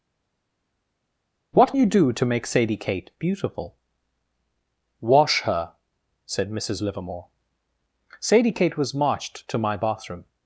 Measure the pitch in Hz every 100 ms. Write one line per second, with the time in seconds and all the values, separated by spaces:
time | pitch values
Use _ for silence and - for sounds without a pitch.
0 | _ _ _ _ _ _ _ _ _ _
1 | _ _ _ _ _ 185 254 277 220 202
2 | 139 113 123 120 - 131 113 104 - 92
3 | - _ 170 190 - - 78 _ _ _
4 | _ _ _ _ _ _ _ _ _ _
5 | 117 135 151 - - 87 82 _ _ _
6 | _ _ - - 98 107 - 95 104 98
7 | 90 87 87 _ _ _ _ _ _ _
8 | _ - - 220 233 - 175 151 131 135
9 | 143 113 - - - 123 107 104 110 110
10 | - 87 - _